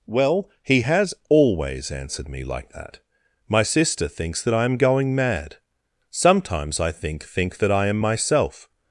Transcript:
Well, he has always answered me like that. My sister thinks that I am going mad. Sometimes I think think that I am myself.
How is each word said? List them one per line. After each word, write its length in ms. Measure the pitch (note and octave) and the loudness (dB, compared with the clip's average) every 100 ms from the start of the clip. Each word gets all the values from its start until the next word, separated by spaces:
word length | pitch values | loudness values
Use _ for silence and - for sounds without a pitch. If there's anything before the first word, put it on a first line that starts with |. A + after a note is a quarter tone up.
Well, 440 | - A2+ C#3 F3+ - _ | -2 0 2 0 -4 _
he 180 | - C3 | 2 2
has 340 | A#2 F3 F#3+ - _ | 4 0 0 -6 _
always 640 | D#3 C3+ F2 C#2 C2 - | 6 6 2 -4 -6 -8
answered 380 | C#2 C#2 - C#2 | -8 -8 -10 -10
me 160 | C2 | -10
like 260 | C2 B1+ - | -8 -8 -10
that. 300 | - - - _ _ _ _ _ | -16 -18 -18 _ _ _ _ _
My 140 | G#2+ | 2
sister 460 | G#2+ D#3 D#3+ - E2+ | 2 2 0 -2 -6
thinks 340 | - E2+ E2 | -4 -6 -4
that 120 | B2 | -2
I 100 | A2+ | 0
am 140 | A#2+ B2 | 0 2
going 360 | C3 C3+ C3+ | 2 2 0
mad. 420 | C3+ B2+ F2+ D2 - _ _ _ _ _ | 0 -2 -2 -8 -18 _ _ _ _ _
Sometimes 720 | - F3 G3 - D#2+ D2 D2+ | 2 4 4 0 -6 -4 -2
I 120 | E2+ | -4
think 320 | - D#2 D2+ | -4 -6 -8
think 340 | - - F2+ - | -6 -4 -4 -2
that 140 | G2+ | 0
I 160 | G2 G2+ | 2 0
am 120 | G#2+ | 0
myself. 680 | G#2+ A2 - D3 E2+ - - _ _ | -2 -2 0 0 0 -6 -20 _ _